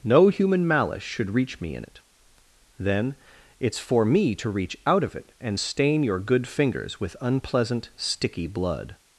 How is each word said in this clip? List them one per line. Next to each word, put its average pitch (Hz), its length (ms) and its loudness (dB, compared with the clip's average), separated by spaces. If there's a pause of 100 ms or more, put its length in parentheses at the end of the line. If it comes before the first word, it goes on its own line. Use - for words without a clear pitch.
No 147 260 8
human 190 380 2
malice 147 380 0
should 98 280 -6
reach 127 280 -2
me 80 160 -6
in 57 80 -10
it. - 200 -18 (760)
Then 101 360 0 (440)
it's 123 200 -2
for 117 260 2
me 139 300 4
to 110 160 -6
reach 95 340 -4
out 175 180 2
of 107 120 -6
it - 260 -14
and 104 180 -4
stain 147 460 0
your 98 160 0
good 123 280 0
fingers 110 520 -4
with 98 220 -6
unpleasant 123 760 -2
sticky - 500 -6
blood. 87 500 -6 (220)